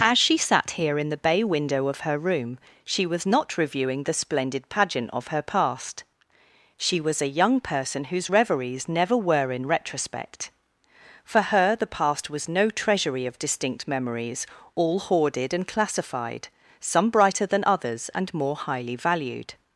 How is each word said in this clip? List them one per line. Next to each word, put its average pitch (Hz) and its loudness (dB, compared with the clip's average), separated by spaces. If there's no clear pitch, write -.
As 240 4
she - 4
sat - 2
here 151 -2
in 151 -2
the 151 -6
bay 170 4
window 143 0
of 139 -4
her 151 -2
room, 147 -2
she - -2
was 170 -2
not 208 2
reviewing 135 -2
the 165 0
splendid 131 -2
pageant 170 0
of 123 -4
her 151 -2
past. - -2
She - -2
was 156 0
a 139 -2
young 220 4
person 139 -4
whose 175 -4
reveries 143 2
never 180 2
were 156 2
in 127 -4
retrospect. - -4
For - 4
her 190 4
the - -4
past 147 0
was 147 -6
no 190 2
treasury 156 0
of 123 -8
distinct - -2
memories, 120 -4
all 170 2
hoarded 147 2
and 180 -2
classified, 123 -4
some 202 2
brighter 202 4
than 202 2
others 123 0
and 185 -4
more 147 -2
highly 123 -4
valued. 127 -2